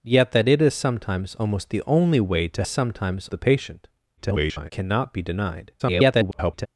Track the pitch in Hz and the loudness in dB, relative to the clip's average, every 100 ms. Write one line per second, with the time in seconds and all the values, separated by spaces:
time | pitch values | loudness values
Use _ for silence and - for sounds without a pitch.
0 | 117 127 123 117 113 147 151 - 139 120 | 4 2 4 2 4 4 4 2 -2 -2
1 | - 92 95 - 107 98 - 104 - 156 | -2 -4 -4 -4 -2 -2 -2 -6 2 2
2 | 175 143 95 85 85 - 92 - 123 - | 4 2 2 0 -2 -4 -4 -2 -4 -2
3 | 95 95 - 90 - 135 - 85 _ _ | -4 -4 -8 -2 2 2 0 -18 _ _
4 | _ _ - 95 76 - 85 - 92 107 | _ _ -4 -2 -2 -4 -12 -8 -2 -2
5 | 135 98 85 90 98 92 - _ 117 90 | -2 -6 -6 -4 -4 -6 -16 _ -2 2
6 | 131 123 95 - 90 - - | 4 4 0 -2 -4 -4 -14